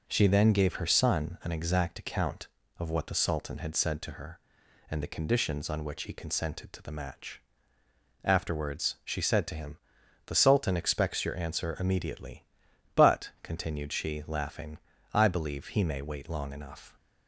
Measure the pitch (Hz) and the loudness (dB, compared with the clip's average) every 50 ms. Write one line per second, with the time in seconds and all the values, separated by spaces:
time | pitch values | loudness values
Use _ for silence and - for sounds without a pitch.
0 | _ _ - - 104 95 98 101 107 110 101 101 95 90 - - 87 - - - | _ _ 2 4 6 6 8 8 8 8 8 6 4 4 2 0 -2 0 2 4
1 | - 123 101 80 76 - 90 - - 85 85 80 80 82 92 90 87 82 _ - | 4 4 4 2 0 -2 -6 -6 -4 -4 -4 -2 0 2 2 2 2 0 _ -10
2 | - - - 98 87 76 - - - - _ _ _ _ _ - 85 80 80 80 | -12 -6 -2 -2 -2 -2 -2 -6 -14 -18 _ _ _ _ _ -8 -4 -2 -2 -2
3 | 76 - - - - - 82 76 - - 69 71 80 78 78 - - 82 78 76 | -2 -2 -4 -2 0 0 0 -2 -2 -6 -8 -6 -6 -4 -4 -2 0 0 -2 -2
4 | - - 73 - 71 78 82 - _ _ _ _ _ _ _ _ _ - 90 76 | -6 -10 -10 -10 -10 -12 -12 -16 _ _ _ _ _ _ _ _ _ -4 -4 -4
5 | 73 - - - 78 78 120 123 - - 73 76 73 - 78 78 76 73 73 - | -4 -4 -4 -4 0 0 0 0 0 -2 -2 -4 -2 -4 -4 -4 -4 -6 -6 -6
6 | - - 85 - - 85 - - 85 80 73 - - 73 - - - - 76 76 | -8 -10 -10 -8 -6 -6 -4 -2 -2 -4 -6 -6 -12 -14 -16 -12 -10 -8 -6 -6
7 | 71 69 - _ - - - - _ _ _ _ _ _ _ _ _ _ _ _ | -6 -8 -10 _ -14 -14 -14 -16 _ _ _ _ _ _ _ _ _ _ _ _
8 | _ _ _ _ - 92 95 90 - - 82 78 76 71 73 78 - - - _ | _ _ _ _ 2 2 2 2 2 0 -2 -2 -2 -4 -4 -4 -4 -6 -6 _
9 | _ - - 92 85 - - 104 87 - - 80 76 73 73 _ _ _ _ _ | _ -8 -6 -4 0 2 2 2 2 0 -6 -6 -6 -8 -10 _ _ _ _ _
10 | _ _ _ _ _ - - - - 135 139 135 - 101 92 87 - - - - | _ _ _ _ _ -4 0 4 6 6 6 6 4 2 0 2 0 -2 0 2
11 | 98 90 - - - 87 62 87 87 82 78 - - 82 76 - 92 92 95 90 | 0 0 0 -4 -4 -4 -4 -2 -4 -4 -4 -4 -4 -4 -2 0 2 2 2 2
12 | 82 78 60 - - 65 64 - _ _ _ _ _ _ _ _ _ _ _ - | 0 -4 -6 -8 -10 -12 -12 -14 _ _ _ _ _ _ _ _ _ _ _ 8
13 | 151 113 - - - - _ _ - - 85 - - 80 78 73 73 73 - - | 8 8 8 2 -6 -14 _ _ -8 -8 -6 -4 -4 -4 -4 -4 -4 -4 -6 -4
14 | - 80 76 76 73 78 78 76 73 73 - - 71 76 78 - _ _ _ _ | -4 -4 -4 -4 -6 -4 -4 -2 -4 -4 -6 -10 -10 -10 -12 -14 _ _ _ _
15 | _ _ - 101 110 104 85 87 78 76 71 69 - - - 113 95 80 71 69 | _ _ 2 4 4 4 4 0 -2 -2 -4 -6 -10 -2 0 0 2 2 0 -2
16 | 71 76 76 71 71 - 82 73 71 69 69 73 73 69 73 - - - - _ | -4 -6 -8 -8 -6 -6 -4 -4 -4 -6 -8 -10 -10 -12 -14 -16 -18 -20 -20 _
17 | _ _ _ _ _ | _ _ _ _ _